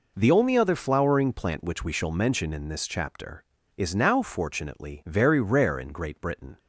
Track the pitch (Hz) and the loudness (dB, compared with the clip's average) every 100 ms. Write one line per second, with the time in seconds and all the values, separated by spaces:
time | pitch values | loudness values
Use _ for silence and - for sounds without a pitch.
0 | _ - 113 185 254 247 196 170 - 135 | _ 2 6 6 6 4 2 0 2 2
1 | 143 139 135 - 95 78 85 82 85 76 | 4 4 2 0 -4 -2 -4 -4 -4 -4
2 | 82 82 120 - 80 76 73 78 - - | -2 0 0 0 -2 -4 -6 -8 -6 -6
3 | 76 - - - _ _ _ - 85 95 | -6 -8 -14 -14 _ _ _ -6 -2 2
4 | 156 262 226 - 78 - 73 - 73 71 | 2 2 -2 -6 -6 -6 -10 -10 -12 -12
5 | - 87 131 156 98 135 107 67 67 73 | -4 2 4 4 2 2 2 0 -8 -8
6 | 80 - 82 - 67 - | -8 -6 -8 -8 -12 -16